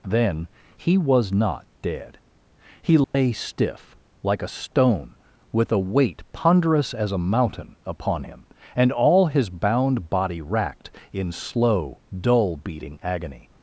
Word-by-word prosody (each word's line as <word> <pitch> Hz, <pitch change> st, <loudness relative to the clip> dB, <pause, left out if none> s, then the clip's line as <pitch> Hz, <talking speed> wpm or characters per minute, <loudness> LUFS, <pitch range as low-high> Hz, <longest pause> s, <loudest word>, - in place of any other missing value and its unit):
Then 95 Hz, -6 st, 0 dB, 0.3 s
he 175 Hz, +3 st, +2 dB
was 130 Hz, -, +3 dB
not 105 Hz, +1 st, 0 dB, 0.2 s
dead. -, -, -7 dB, 0.6 s
He 165 Hz, -, +5 dB
lay 135 Hz, -3 st, +2 dB
stiff, 110 Hz, -, -4 dB, 0.3 s
like -, -, 0 dB
a -, -, -4 dB
stone, 120 Hz, -, 0 dB, 0.4 s
with 115 Hz, 0 st, +1 dB
a 110 Hz, -, +3 dB
weight 110 Hz, +8 st, +1 dB
ponderous 165 Hz, -5 st, +3 dB
as 105 Hz, -2 st, -3 dB
a 100 Hz, -, -1 dB
mountain 110 Hz, +7 st, -1 dB
upon -, -, -4 dB
him -, -, -15 dB, 0.3 s
and 125 Hz, +1 st, +4 dB
all 180 Hz, +10 st, +5 dB
his 140 Hz, -8 st, +1 dB
bound 110 Hz, +3 st, 0 dB
body 95 Hz, -3 st, -1 dB
racked 105 Hz, +8 st, -4 dB, 0.2 s
in 95 Hz, -3 st, -4 dB
slow, 105 Hz, -, -1 dB, 0.2 s
dull 115 Hz, -7 st, +3 dB
beating 75 Hz, -2 st, -11 dB
agony. 85 Hz, -8 st, -6 dB
110 Hz, 135 wpm, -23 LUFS, 90-130 Hz, 0.6 s, He